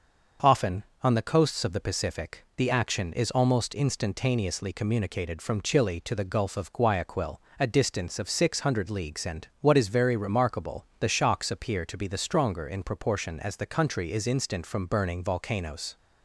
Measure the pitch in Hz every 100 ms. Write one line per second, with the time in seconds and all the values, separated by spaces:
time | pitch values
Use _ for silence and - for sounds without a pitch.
0 | _ _ _ _ 143 135 104 92 - _
1 | 131 113 - 160 151 - 98 92 - -
2 | 90 - 82 - _ - 127 123 107 -
3 | 87 - 117 127 127 127 - - 143 -
4 | 107 - 131 123 92 - 98 - 104 117
5 | 95 - 85 82 - 107 - 151 107 85
6 | - 104 95 110 98 - 90 - 113 95
7 | 82 - 78 67 _ - 123 139 127 -
8 | 90 - 101 - 170 - 151 117 90 104
9 | 78 73 92 80 - _ 143 143 98 123
10 | 123 120 101 113 127 - 85 - - _
11 | 113 - 135 101 - 107 - 98 80 92
12 | 98 98 - 165 127 87 71 98 - 107
13 | 120 101 - 80 104 - - - 156 -
14 | 85 107 107 131 - 95 90 107 90 110
15 | 92 87 87 90 - 107 80 71 - -
16 | _ _